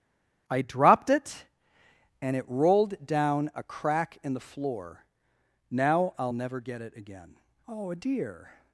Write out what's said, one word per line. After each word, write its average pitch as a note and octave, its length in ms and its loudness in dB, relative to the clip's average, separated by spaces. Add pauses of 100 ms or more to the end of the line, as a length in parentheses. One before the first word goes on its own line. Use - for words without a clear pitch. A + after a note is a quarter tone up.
(480)
I C3 120 0
dropped C#3 500 6
it - 380 0 (720)
and C3 160 -2
it B2+ 100 -4
rolled F3+ 600 2
down D3 480 0
a A#2+ 80 -10
crack - 600 -4
in C#3 100 -4
the B2+ 80 -4
floor. G#2+ 640 -8 (680)
Now D3+ 480 2
I'll B2 140 -2
never B2 300 -6
get A#2+ 220 -10
it A2+ 140 -14
again. G2 400 -18 (320)
Oh, G#3+ 260 -8
dear!" E3 600 -6 (200)